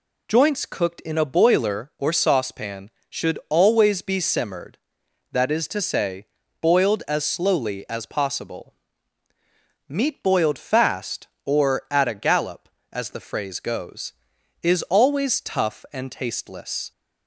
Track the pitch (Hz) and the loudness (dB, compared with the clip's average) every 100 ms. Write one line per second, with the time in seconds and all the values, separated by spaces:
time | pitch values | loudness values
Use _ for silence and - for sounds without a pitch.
0 | _ _ - 220 302 285 - - 175 - | _ _ 2 4 4 2 -8 -2 -2 -2
1 | 160 160 151 165 226 185 110 101 131 _ | -4 -2 0 4 4 4 0 -4 -8 _
2 | 143 165 165 131 - - 107 98 98 _ | -2 0 2 2 0 -10 -10 -10 -14 _
3 | _ - 165 160 _ 160 196 226 214 190 | _ -4 -4 -4 _ 4 4 6 4 2
4 | - 190 - 151 110 92 90 _ _ _ | -4 -4 -2 -2 -4 -8 -12 _ _ _
5 | _ _ _ 127 127 156 156 208 - 123 | _ _ _ -2 0 -2 -4 -6 -2 -2
6 | 101 95 - _ _ _ 160 180 190 208 | -2 -6 -16 _ _ _ 2 4 4 0
7 | - 151 - - 185 180 110 98 - 117 | -2 -4 -2 -2 0 0 -2 -6 -8 -8
8 | - - 139 - 92 90 - _ _ _ | -6 -2 -2 -4 -10 -14 -16 _ _ _
9 | _ _ _ _ _ _ _ _ _ 151 | _ _ _ _ _ _ _ _ _ -2
10 | 285 - 196 185 156 143 - 220 185 95 | -2 0 2 4 2 0 0 2 2 0
11 | - - - _ - 147 139 127 _ 143 | -8 -14 -16 _ 0 2 2 0 _ 0
12 | 127 101 147 175 104 87 _ _ _ 123 | 0 0 0 0 0 -10 _ _ _ -8
13 | 117 117 - 113 98 90 117 113 90 - | -6 -10 -6 -6 -6 -6 -4 -4 -6 -10
14 | - _ _ _ _ _ 170 180 - 190 | -14 _ _ _ _ _ 0 0 2 4
15 | 262 285 277 - - 143 110 - - 135 | 4 2 -2 -4 -4 -2 -2 -4 -12 -10
16 | 131 - 127 - - 92 - - - _ | -8 -6 -6 -6 -10 -14 -8 -10 -10 _
17 | _ _ | _ _